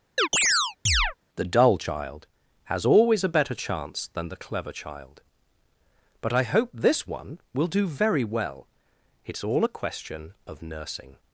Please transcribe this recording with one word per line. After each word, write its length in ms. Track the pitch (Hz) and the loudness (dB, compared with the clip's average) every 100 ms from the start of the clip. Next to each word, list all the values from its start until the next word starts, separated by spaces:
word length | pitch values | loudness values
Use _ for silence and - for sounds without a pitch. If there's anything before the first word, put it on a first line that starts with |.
| _ - 1077 1017 - 1077 1077 - - 659 880 539 _ - | _ -2 0 2 2 2 0 -2 0 2 2 -2 _ -6
The 80 | 87 | 0
dull 320 | 117 127 92 | 6 6 4
child 500 | - 76 69 76 - _ _ _ | -2 -6 -8 -10 -18 _ _ _
has 200 | - 92 | -4 0
always 400 | 110 185 233 220 | 6 6 6 2
a 120 | 180 156 | 2 2
better 180 | 139 | 0
chance 560 | 120 - 85 73 - - | -4 -4 -4 -4 -8 -8
than 160 | - 85 | -6 -6
the 160 | 92 | -8
clever 280 | - 101 87 | -6 -6 -6
child. 500 | - 78 71 67 73 _ _ _ _ _ _ _ _ _ _ | -10 -12 -12 -16 -20 _ _ _ _ _ _ _ _ _ _
But 140 | 110 | 0
I 100 | 120 | 0
hope 260 | 117 175 247 | 2 0 0
this 340 | 113 - 311 - | 0 2 2 -4
one 320 | 71 82 160 _ | -10 -10 -16 _
will 140 | 127 160 | -2 0
do 200 | 196 196 | 0 -2
very 380 | 139 214 165 110 | 0 0 0 0
well. 420 | 113 90 67 - _ _ _ _ _ - | -2 -4 -8 -18 _ _ _ _ _ -12
It's 180 | - | -6
all 200 | 104 131 | -2 0
a 160 | 185 - | 0 -2
question 560 | 85 - - 80 82 - - | -6 -6 -10 -10 -10 -16 -14
of 140 | 78 | -12
nursing. 580 | 80 78 78 - 65 65 _ | -10 -8 -10 -12 -14 -20 _